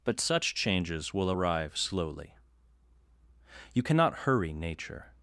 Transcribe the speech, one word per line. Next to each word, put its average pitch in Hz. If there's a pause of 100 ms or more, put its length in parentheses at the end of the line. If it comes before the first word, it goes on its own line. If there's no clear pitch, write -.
But -
such -
changes 85
will 95
arrive 87
slowly. 78 (1400)
You 123
cannot 160
hurry 104
nature. 80 (120)